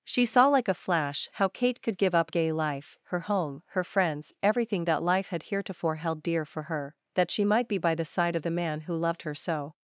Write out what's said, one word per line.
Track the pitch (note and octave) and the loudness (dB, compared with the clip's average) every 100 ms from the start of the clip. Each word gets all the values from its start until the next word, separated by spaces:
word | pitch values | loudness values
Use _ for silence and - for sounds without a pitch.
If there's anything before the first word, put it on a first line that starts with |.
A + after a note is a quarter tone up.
She | - - | -2 0
saw | A#3+ B3 C4+ | 4 6 6
like | C#4 A#3 | 4 2
a | |
flash | F3 - E3+ C#3+ C#3+ - | -2 0 0 0 -6 -8
how | - F#3+ | -2 -2
Kate | - B3 A#3+ | 2 -2 0
could | - F#3+ | -4 0
give | F#3+ | 2
up | E3+ D#3+ | 2 2
gay | F3 D#3+ | 0 0
life, | D#3 D#3 C#3 - - | 0 -2 -4 -10 -20
her | _ F3 | _ -6
home, | E3+ G3+ D3+ C#3 _ | -2 -2 -2 -6 _
her | F#3+ | -4
friends, | F3 G3+ F3 D3 - _ | -2 0 0 -2 -8 _
everything | G3+ A3 A3+ F#3 E3+ | 0 2 0 -2 0
that | D#3 | 0
life | E3+ F#3 F#3+ | 2 0 0
had | E3+ | -8
heretofore | - G3 G3 F3+ E3 D#3 | -4 -6 -4 -4 -2 -2
held | E3 D#3+ | -4 -4
dear | F3 E3 | -2 -2
for | D3+ D#3 | -2 -8
her, | D3 D#3 C#3+ _ _ | -4 -6 -6 _ _
that | - F3 | -2 0
she | - | 2
might | G3+ A3 A#3+ | 2 2 0
be | G3 | 0
by | E3+ | 0
the | D#3+ D#3+ | 0 -2
side | - F3 E3+ | 0 0 0
of | |
the | E3 | -2
man | E3+ E3+ D#3 | -2 -2 -4
who | D#3 E3 | -4 -2
loved | E3 E3+ | 0 -2
her | D#3+ | -6
so. | D3 - D#3 C#3+ - _ | -6 -2 -4 -4 -12 _